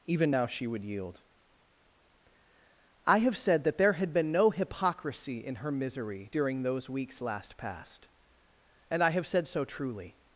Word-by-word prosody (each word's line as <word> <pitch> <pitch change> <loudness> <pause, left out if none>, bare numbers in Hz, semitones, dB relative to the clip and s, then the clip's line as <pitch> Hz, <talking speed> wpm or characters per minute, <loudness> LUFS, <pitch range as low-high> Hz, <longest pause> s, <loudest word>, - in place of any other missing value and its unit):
Even 165 -3 +3
now 130 -3 +3
she 120 0 -5
would 115 -3 -5
yield. 100 -3 -8 1.8
I 200 - +8
have 235 0 +3
said 165 -7 +3
that 155 +2 +1
there 200 +1 +7
had 180 -2 -2
been 160 -3 +2
no 200 +6 +7
hypocrisy 160 - -3
in 135 -1 -7
her 150 +3 -5
misery 120 -7 -5
during 135 -3 0
those 130 0 -2
weeks 130 -1 -6
last 105 -5 -6
past; - - -11 0.8
and 165 +1 +3
I 165 - +6
have 180 0 0
said 180 -3 +1
so - - -2
truly. 130 -6 -8
140 Hz, 160 wpm, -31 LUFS, 120-170 Hz, 1.8 s, I